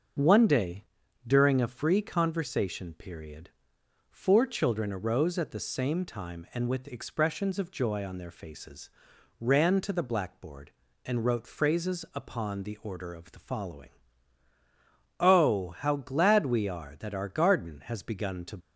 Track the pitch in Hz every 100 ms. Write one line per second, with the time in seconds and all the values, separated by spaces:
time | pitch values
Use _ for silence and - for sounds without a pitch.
0 | _ - 143 214 220 135 90 92 _ _
1 | _ _ 117 139 143 131 120 - 151 196
2 | 208 180 165 160 151 - 95 - 90 80
3 | - 82 78 76 87 _ _ _ _ _
4 | _ _ - 208 262 - 143 107 104 95
5 | 110 120 170 175 151 107 - - 131 170
6 | 180 110 87 87 82 120 120 127 131 123
7 | - - 160 - 196 190 185 - 120 104
8 | 98 92 87 - 80 76 - 71 - _
9 | _ _ _ _ 117 139 165 190 - 175
10 | 123 113 92 _ 82 69 71 _ _ _
11 | - 123 117 120 - - 147 170 175 180
12 | - 135 - 120 107 98 98 104 107 90
13 | 87 85 82 - _ 117 95 - - _
14 | _ _ _ _ _ _ _ _ _ _
15 | _ _ 180 190 143 104 90 87 147 147
16 | 123 135 190 214 151 120 101 87 73 73
17 | 107 98 98 - 175 175 85 71 - 113
18 | - 95 101 92 87 92 _